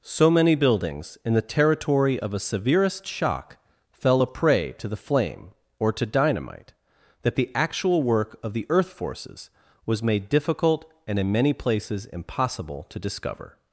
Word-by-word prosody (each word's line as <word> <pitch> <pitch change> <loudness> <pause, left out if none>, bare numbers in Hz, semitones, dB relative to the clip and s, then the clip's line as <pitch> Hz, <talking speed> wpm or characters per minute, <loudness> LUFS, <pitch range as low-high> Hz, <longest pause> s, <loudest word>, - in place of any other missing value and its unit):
So 160 +1 +4
many 165 -1 +6
buildings 90 - 0
in 115 - 0
the 110 -1 +3
territory 140 0 +2
of 105 -1 -5
a 100 - -2
severest 175 - +1
shock 190 - -3 0.3
fell 130 0 +3
a 130 - +4
prey - - +2
to - - -7
the - - -5
flame - - -2 0.3
or 110 0 +1
to 110 +2 -3
dynamite 140 +6 -1 0.5
that - - 0
the - - 0
actual 165 +2 +1
work 110 -4 0
of 110 -2 -6
the 115 - -4
earth 185 +2 +2
forces 180 - -10 0.3
was 110 -1 -1
made 105 -3 0
difficult 160 +2 +2 0.2
and 100 -5 -2
in 100 +1 0
many 135 +7 +4
places 105 -5 -3
impossible 85 - -5
to - - -12
discover. - - -8
125 Hz, 160 wpm, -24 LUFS, 110-155 Hz, 0.5 s, many